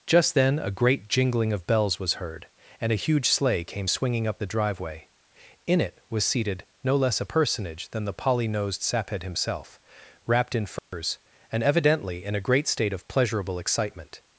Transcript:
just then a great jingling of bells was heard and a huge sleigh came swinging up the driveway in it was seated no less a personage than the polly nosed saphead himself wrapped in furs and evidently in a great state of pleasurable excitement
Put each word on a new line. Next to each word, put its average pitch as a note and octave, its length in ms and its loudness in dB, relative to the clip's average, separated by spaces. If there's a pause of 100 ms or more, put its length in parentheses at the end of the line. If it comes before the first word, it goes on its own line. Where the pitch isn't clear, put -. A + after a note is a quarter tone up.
just E3 260 4
then C3+ 260 4
a G#2 120 -2
great A#2+ 360 2
jingling A#2+ 460 2
of G2 140 -4
bells G#2+ 320 2
was F#2+ 160 0
heard E2 320 -8 (320)
and A#2 120 0
a A2 140 0
huge D3+ 240 2
sleigh G#2+ 340 2
came G2 240 -6
swinging A#2+ 400 0
up G#2+ 140 -2
the G#2 80 -2
driveway F#2 640 -4 (560)
in E3+ 160 2
it - 180 -4 (100)
was A2 140 -2
seated G2+ 420 -2 (180)
no C3 120 2
less C3 240 0
a G#2+ 60 -2
personage G2 680 -2
than A2 140 -4
the G2+ 80 -4
polly B2 360 0
nosed G#2 320 -2
saphead G#2 420 -2
himself F2 560 -6 (480)
wrapped A#2+ 280 0
in G#2+ 120 0
furs - 520 -8 (320)
and A#2 120 -2
evidently C#3+ 600 2
in G#2 100 -2
a G2+ 60 0
great C3 260 2
state G#2 260 0
of F#2 140 -8
pleasurable G2+ 520 0
excitement F2+ 600 -6 (180)